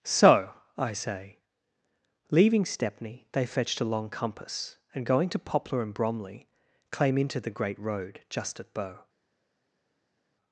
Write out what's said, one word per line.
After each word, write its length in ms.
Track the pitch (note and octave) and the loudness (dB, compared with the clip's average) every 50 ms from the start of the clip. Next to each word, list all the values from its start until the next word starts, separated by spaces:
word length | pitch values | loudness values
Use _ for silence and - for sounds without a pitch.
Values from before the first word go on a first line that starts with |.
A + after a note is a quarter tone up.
| _ | _
So, 500 | - - - G#3+ F3+ B2+ G2+ F#2+ - - - _ _ _ - | -4 4 8 10 10 10 8 4 -4 -14 -20 _ _ _ -4
I 140 | C#3 A#2 G#2 | -4 -4 -4
say, 440 | - - A#2+ G2+ F#2+ G2 G2+ - _ _ _ _ _ _ _ _ _ _ _ _ _ _ _ _ _ _ _ | -6 -6 -6 -6 -6 -10 -16 -20 _ _ _ _ _ _ _ _ _ _ _ _ _ _ _ _ _ _ _
leaving 340 | D3 D#3 G3+ A3 A3+ G#3+ F#3 | 4 6 6 6 6 2 0
Stepney 640 | - - - A#2+ G#2 - - A#2 A2 B2 - _ _ - | -2 -2 -4 -4 -4 -4 -8 -12 -12 -12 -14 _ _ -2
they 120 | C#3 B2+ | -2 -2
fetched 340 | B2 - C3+ A#2+ - - - | 0 0 -2 -2 -2 -2 -2
a 60 | B2 | -2
long 240 | A2+ A2 G#2+ A2 G#2 | -2 0 -2 -4 -6
compass, 720 | - - A2+ A2+ G#2 - - - - - - - - _ _ _ - | -6 -4 -4 -4 -6 -8 -14 -10 -10 -10 -10 -12 -14 _ _ _ -8
and 100 | C#3 B2 | -6 0
going 240 | A#2+ C3 C3 F3+ F3+ | 2 2 2 2 0
to 100 | - F#3+ | -2 -6
Poplar 440 | - - - C#3+ - - C#3+ B2 A2+ | -6 -2 -2 -2 -2 -2 -4 -2 -2
and 100 | G#2+ G2+ | -4 -2
Bromley, 540 | - A2+ A2 A#2 A2+ G2+ F#2+ G2 A2+ - _ _ _ _ _ _ _ _ _ | -2 -2 -2 -2 -4 -8 -10 -14 -16 -20 _ _ _ _ _ _ _ _ _
claim 300 | - - D3 C3+ C3 C3+ | -2 0 2 2 4 2
into 200 | C#3 C#3 - B2+ | 0 0 -2 -4
the 120 | G2 A#2 | -6 -6
great 260 | G2+ - A2 G2+ G2+ | -4 -2 -4 -4 -4
road 440 | - G#2 A2 G#2 G2+ F#2 F#2+ - - _ | -4 -4 -4 -4 -4 -6 -8 -12 -18 _
just 320 | _ - A#2 G#2 - - - | _ -8 -6 -6 -6 -10 -10
at 140 | A2+ _ _ | -14 _ _
Bow. 300 | A2 G2+ F#2+ F2+ - - _ _ _ _ _ _ _ _ _ _ _ _ _ _ _ _ _ _ _ _ _ _ _ _ _ _ _ _ _ | -6 -6 -6 -10 -16 -20 _ _ _ _ _ _ _ _ _ _ _ _ _ _ _ _ _ _ _ _ _ _ _ _ _ _ _ _ _